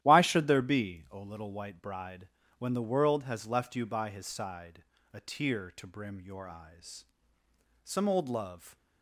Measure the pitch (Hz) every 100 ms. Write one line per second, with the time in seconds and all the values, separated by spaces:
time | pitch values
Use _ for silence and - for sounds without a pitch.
0 | 139 160 180 175 147 139 127 139 101 85
1 | 76 98 101 104 104 101 101 87 101 92
2 | 92 92 92 _ _ _ 123 123 110 131
3 | 147 147 131 113 110 120 120 123 113 113
4 | 110 101 92 - 101 90 85 85 _ _
5 | _ 113 - - 143 113 90 - 95 104
6 | 104 98 92 95 92 85 82 85 - -
7 | - _ _ _ _ _ _ _ - 190
8 | 202 190 139 117 95 87 - - _ _